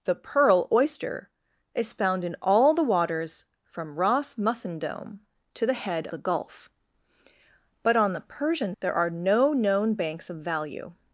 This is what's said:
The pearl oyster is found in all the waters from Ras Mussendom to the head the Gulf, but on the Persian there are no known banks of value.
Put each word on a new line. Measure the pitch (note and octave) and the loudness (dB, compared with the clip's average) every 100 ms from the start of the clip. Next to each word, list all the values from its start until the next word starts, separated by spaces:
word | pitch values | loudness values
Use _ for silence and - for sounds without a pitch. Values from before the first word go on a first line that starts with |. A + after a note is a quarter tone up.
The | - | -2
pearl | F3 - C#4+ C#4 F3+ - | -4 -2 2 6 4 4
oyster | A3 D4 - - - - _ _ _ _ | 2 4 0 -4 -8 -12 _ _ _ _
is | - A3 | -4 -4
found | - F#3+ F#3 | 0 0 0
in | F3 - | -4 -4
all | - G3+ C#4 | 2 6 6
the | D#4+ | 4
waters | C#4+ F3+ E3 D#3+ E3 - - _ | 2 2 2 -2 -6 -8 -12 _
from | _ - D#3+ | _ -12 -10
Ras | D3 F#3+ B3+ C#4 | 0 2 2 0
Mussendom | - G#3 B3 F#3+ D#3+ D#3 - - G3+ _ _ _ | 0 0 0 -4 -6 -6 -6 -12 -16 _ _ _
to | - | -4
the | A3+ | -2
head | C4 - E3 D3+ | -2 -2 -4 -4
the | E3 | -6
Gulf, | F#3 F3 - - - _ _ _ _ _ _ _ _ _ _ _ | -2 -2 -4 -18 -20 _ _ _ _ _ _ _ _ _ _ _
but | A3+ A#3 | 0 2
on | G#3 | 2
the | E3+ | -2
Persian | _ - D4+ E4 G3+ - | _ -6 -4 -2 -4 -4
there | F#3 | -4
are | - E3+ | 0 -2
no | E3+ F3+ A3 C#4 | 0 0 4 4
known | C#4+ G3+ G3 A3 | 2 2 2 0
banks | A3 D#3+ E3 - | -2 -4 -6 -10
of | E3 | -8
value. | D#3 D#3+ D3+ - - E3+ _ | -4 -4 -4 -10 -12 -18 _